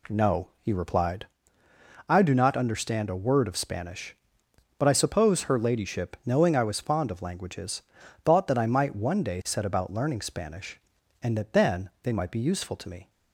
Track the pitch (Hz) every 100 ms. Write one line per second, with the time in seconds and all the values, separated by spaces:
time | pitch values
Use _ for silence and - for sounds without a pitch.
0 | - 104 107 87 85 _ - 95 87 95
1 | 87 95 - _ _ _ _ _ - -
2 | - 156 - 127 127 139 123 110 - 113
3 | 104 92 104 139 113 - - 90 87 87
4 | - - _ _ _ _ _ _ 143 135
5 | - - 220 170 - 131 117 120 95 -
6 | 87 - 123 139 175 143 110 104 - 156
7 | 143 - 87 90 92 - 87 - _ -
8 | - - - 175 185 120 113 131 143 101
9 | 117 202 143 90 - - 98 95 92 101
10 | 147 117 - - 78 82 - - _ _
11 | _ _ 120 110 104 196 175 90 95 _
12 | 127 110 90 113 131 190 - 98 98 90
13 | - _ _